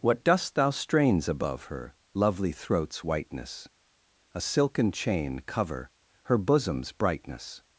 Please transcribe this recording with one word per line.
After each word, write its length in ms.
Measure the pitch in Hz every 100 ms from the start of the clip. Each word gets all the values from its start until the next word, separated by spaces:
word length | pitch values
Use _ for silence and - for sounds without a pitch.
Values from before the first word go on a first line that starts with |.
What 220 | 120 120
dost 320 | - 185 -
thou 160 | - 139
strains 580 | 139 - 160 139 90 76
above 360 | 73 73 65
her 280 | - 67 60 _ _
Lovely 360 | 98 104 92 95
throat's 540 | 78 - 92 78 -
whiteness? 640 | 80 80 78 67 60 - - _ _ _ _ _ _
A 60 | 90
silken 540 | - - 143 - 110
chain, 480 | - - 92 71 65 -
cover 440 | - 90 67 65 _ _ _
Her 140 | - 120
bosom's 560 | 92 147 110 67 65
brightness 680 | - 101 78 - 62 - - _